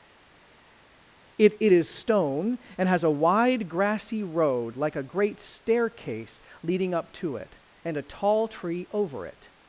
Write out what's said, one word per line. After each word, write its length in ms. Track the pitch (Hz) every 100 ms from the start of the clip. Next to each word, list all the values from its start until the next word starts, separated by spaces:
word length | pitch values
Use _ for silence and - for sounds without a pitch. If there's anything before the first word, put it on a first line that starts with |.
| _ _ _ - - - - - - - - - - -
It 160 | 214 208
it 120 | 214
is 160 | 175 151
stone, 680 | - - 214 151 139 202 247 - -
and 100 | 185
has 160 | 175
a 60 | 160
wide 580 | 143 160 202 240 254 180
grassy 540 | 170 202 214 - 220
road 540 | 190 160 151 123 117 120
like 200 | 151 147
a 60 |
great 360 | 135 180 208 -
staircase 1000 | - - - 233 233 - - 113 113 - - -
leading 320 | 160 185 185
up 180 | 170 -
to 240 | - 170 117
it, 220 | - - _ _
and 140 | 170 151
a 40 |
tall 460 | 135 - 202 214 220
tree 400 | - 175 175 -
over 340 | 208 190 123
it. 260 | 85 - - _